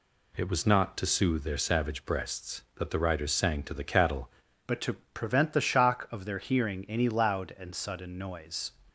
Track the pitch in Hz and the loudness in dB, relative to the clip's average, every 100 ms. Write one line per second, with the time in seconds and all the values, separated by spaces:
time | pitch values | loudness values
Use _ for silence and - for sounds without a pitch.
0 | _ _ _ - 92 92 107 101 92 - | _ _ _ -6 -2 0 4 4 4 -2
1 | 90 - 92 80 76 71 - 82 73 76 | -2 2 2 2 -2 -4 2 2 0 -6
2 | - 73 - - - - _ - 82 82 | -4 -2 -2 -8 -8 -12 _ -8 -4 0
3 | 82 78 73 - 90 73 71 73 73 98 | 2 2 0 0 0 0 -6 -8 2 4
4 | 85 67 64 _ _ _ - 120 - 101 | 4 2 -8 _ _ _ -8 -4 -4 -6
5 | _ - 113 127 156 151 - 135 123 123 | _ -8 0 2 4 2 2 4 4 2
6 | - 107 95 98 - 131 110 95 98 110 | -8 -8 -6 -6 0 0 0 -4 -4 0
7 | 123 110 110 95 90 - 92 - - 92 | 2 4 2 2 -4 -10 -10 -8 -6 -6
8 | 90 90 95 87 80 - - - - | -8 -6 -6 -8 -10 -8 -8 -12 -20